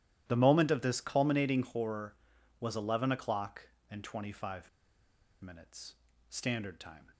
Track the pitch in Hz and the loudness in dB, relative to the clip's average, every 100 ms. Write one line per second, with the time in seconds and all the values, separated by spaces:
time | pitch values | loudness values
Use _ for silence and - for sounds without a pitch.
0 | _ _ - 120 127 156 151 139 127 123 | _ _ -2 6 8 8 6 2 0 -2
1 | - 139 143 143 139 131 123 117 110 107 | -2 2 2 2 2 0 -2 -4 -4 -6
2 | 104 - _ _ _ _ 117 110 104 113 | -10 -16 _ _ _ _ -6 -4 -2 0
3 | 131 131 - 104 101 - - _ _ 104 | 0 -2 -2 -4 -4 -12 -20 _ _ -12
4 | 95 110 101 98 101 92 - _ _ _ | -10 -8 -10 -8 -10 -10 -14 _ _ _
5 | _ _ _ _ 92 85 82 - - - | _ _ _ _ -18 -18 -20 -18 -18 -20
6 | _ _ _ - 127 117 101 82 87 78 | _ _ _ -4 -2 -2 -4 -12 -18 -18
7 | 65 | -20